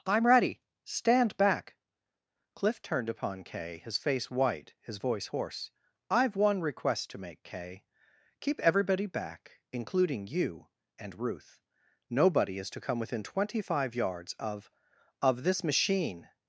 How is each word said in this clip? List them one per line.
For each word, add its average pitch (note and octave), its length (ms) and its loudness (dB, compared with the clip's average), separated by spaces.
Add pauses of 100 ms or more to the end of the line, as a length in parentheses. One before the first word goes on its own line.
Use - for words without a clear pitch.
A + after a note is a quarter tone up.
"I'm A3 180 2
ready! A#3 380 6 (200)
Stand A#3+ 540 2
back!" F#3+ 400 2 (760)
Cliff - 260 0
turned B2 260 -2
upon G2+ 360 -4
Kay, E2+ 340 -8
his G#2+ 220 -6
face C3+ 320 -2
white, B2 500 0
his G#2+ 160 -10
voice G#2+ 320 -2
hoarse. - 460 -8 (400)
"I've A3+ 260 2
one G3+ 240 2
request C#3+ 500 0
to G#2+ 80 -10
make, F2 240 -12
Kay. F#2 420 -10 (560)
Keep - 200 -2
everybody F#3 460 2
back, E2+ 560 -8 (100)
including B2 540 0
you G#2 420 -4 (300)
and F#2+ 200 -10
Ruth. A2 420 -6 (500)
Nobody A#2+ 480 2
is F#2+ 100 -6
to - 120 -10
come A#2+ 180 -2
within A2+ 240 -4
twenty G#3 400 -4
five C#3 340 -2
yards F#2 420 -2
of G#2 320 -6 (520)
of C3 240 2
this F#3 180 0
machine!" C#3+ 640 -2 (200)